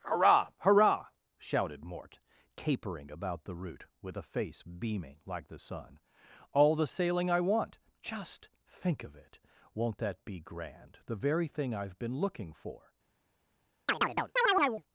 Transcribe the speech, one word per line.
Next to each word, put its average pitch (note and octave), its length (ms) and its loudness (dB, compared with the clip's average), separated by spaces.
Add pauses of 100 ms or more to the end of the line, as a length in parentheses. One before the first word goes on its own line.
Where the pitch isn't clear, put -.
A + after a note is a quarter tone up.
"Hurrah! E3+ 540 6
hurrah!" G3+ 520 6 (280)
shouted F2 480 -2
Mort, F2 320 -10 (380)
capering F2+ 560 -4
about F2 340 -6
the F#2+ 80 -6
root E2+ 320 -8 (160)
with F#2 160 -8
a F#2+ 60 -8
face G2+ 400 -6
beaming F2 640 -6
like F2 220 -8
the D#2+ 120 -14
sun. D2 420 -12 (540)
"All D3 220 6
the D#3 100 2
sailing F3 460 0
I F3 100 2
want! G3 380 -2 (240)
Just - 460 -12 (180)
think - 360 -4
of D2 120 -14
it! - 240 -20 (340)
Won't A2+ 240 -2
that G#2 260 -4
be F#2+ 160 -8
grand? E2 680 -12
The A#2 80 -4
very D3+ 320 0
thing C3+ 260 -4
I've G2+ 240 -6
been A#2+ 180 -4
looking C3+ 380 -4
for." - 400 -14 (2000)